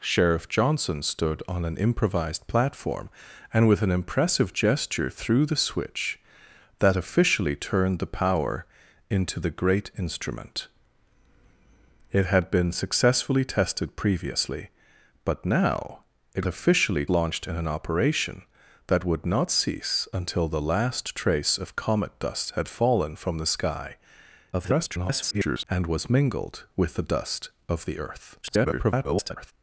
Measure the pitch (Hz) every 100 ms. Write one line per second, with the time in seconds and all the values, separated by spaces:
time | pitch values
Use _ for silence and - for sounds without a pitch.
0 | - - 87 82 - - 123 151 - 76
1 | - - 80 78 - 90 82 82 110 120
2 | 104 90 80 78 - 117 135 - - 50
3 | 50 - - - - 113 113 98 98 90
4 | 87 - 175 - 101 - 104 139 - -
5 | 65 - - 120 147 147 - - - -
6 | - - _ - - - _ _ 98 92
7 | - - 175 - 82 71 - 98 92 90
8 | - - 92 90 65 55 - _ - _
9 | _ 98 90 - 82 - 92 98 - -
10 | 85 - - 55 - - - _ _ _
11 | _ _ _ _ _ _ _ _ _ _
12 | - 98 90 95 87 92 87 85 98 -
13 | 123 127 - 135 131 - 92 - 82 -
14 | 107 90 69 - - 73 - _ _ _
15 | _ _ - 78 90 135 196 53 - -
16 | _ _ _ - 90 - - 180 - 82
17 | 73 87 82 - - 85 80 76 - 82
18 | 131 156 - 92 - _ _ _ - 90
19 | 90 80 87 104 175 - - - - -
20 | - 95 87 95 82 78 73 90 123 -
21 | - - 104 78 - - 92 - - 107
22 | 92 _ - - - - 82 - 123 117
23 | 78 78 - 82 80 - 85 76 78 -
24 | _ - - - _ 92 - 147 - 87
25 | 90 - - 104 - 60 - 92 85 80
26 | - 127 139 76 50 - - - 85 -
27 | 80 76 - - - _ - 85 - 80
28 | 76 - - - - 104 139 135 107 131
29 | 139 92 - - - _